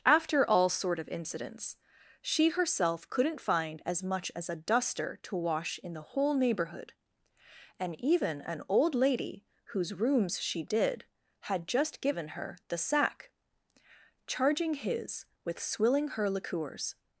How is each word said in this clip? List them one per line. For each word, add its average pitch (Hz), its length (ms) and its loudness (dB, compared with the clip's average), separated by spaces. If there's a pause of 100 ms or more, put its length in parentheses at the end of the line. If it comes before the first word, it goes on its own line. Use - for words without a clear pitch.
After 294 440 6
all 180 200 6
sort 180 300 0
of 160 100 -8
incidents, - 680 -8 (440)
she - 280 2
herself 180 600 0
couldn't 302 320 0
find 160 440 0
as 180 180 -2
much 185 320 -2
as - 140 -6
a 170 60 -4
duster 208 680 -2
to - 120 -8
wash 170 480 -2
in 175 100 -8
the 156 80 -8
whole 285 320 0
neighborhood; 220 600 0 (880)
and 175 200 -4
even 240 420 2
an - 260 -6
old 285 280 4
lady, 240 500 0 (200)
whose 180 280 -4
rooms 208 460 0
she - 240 -4
did, 202 420 0 (360)
had 175 260 -4
just 285 340 -2
given 170 280 -2
her - 280 -8 (100)
the 170 100 -4
sack, - 540 -2 (960)
charging 302 480 2
his - 500 -4 (180)
with - 160 -4
swilling 269 500 0
her 208 200 0
liqueurs. 185 680 -4 (240)